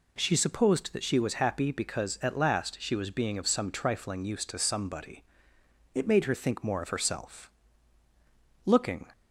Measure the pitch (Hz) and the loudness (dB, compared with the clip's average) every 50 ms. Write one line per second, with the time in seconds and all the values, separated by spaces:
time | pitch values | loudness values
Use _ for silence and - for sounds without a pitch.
0 | _ _ _ - - - 175 - - 165 - - 240 214 185 - - - - - | _ _ _ -4 0 2 2 2 2 0 2 4 6 6 6 4 2 -6 -8 -6
1 | - - 147 127 113 107 - - 131 120 - - 139 143 135 - 110 - - 117 | -2 2 2 2 2 2 0 2 2 2 2 0 -2 -2 0 -4 -6 -4 -2 -2
2 | 104 95 - - - 127 - 135 151 151 117 90 85 - - - - - 127 104 | -2 -2 -2 -2 -2 -2 0 2 2 2 2 2 -2 -6 -10 -8 -4 -2 -2 -2
3 | 98 101 - - 117 107 101 98 90 - - - 104 98 - - - 131 117 - | -2 -2 -2 -2 -2 -2 -2 -2 0 0 0 0 -2 -4 -6 -2 -2 -2 -2 -2
4 | - 101 95 92 95 101 107 - - - - 92 - - 113 104 101 92 90 78 | -6 -8 -6 -4 -4 -4 -4 -6 -8 -10 -6 -4 -2 -2 -2 -2 -4 -6 -6 -8
5 | - - - - _ _ _ _ _ _ _ _ _ _ _ _ _ _ _ - | -10 -12 -16 -18 _ _ _ _ _ _ _ _ _ _ _ _ _ _ _ -2
6 | - 214 220 202 - 135 127 - - 139 117 - - 110 98 90 85 - - 90 | 2 4 4 4 4 4 -2 0 0 -2 -2 0 -2 -2 -2 -2 -2 -4 -4 -2
7 | - - - 65 - - - - - - _ _ _ _ _ _ _ _ _ _ | -2 -2 -2 -4 -8 -14 -18 -20 -20 -20 _ _ _ _ _ _ _ _ _ _
8 | _ _ _ _ _ _ _ _ _ _ _ _ _ 185 220 247 240 - 92 - | _ _ _ _ _ _ _ _ _ _ _ _ _ 4 4 6 4 2 -6 -6
9 | - - - _ _ _ | -8 -16 -20 _ _ _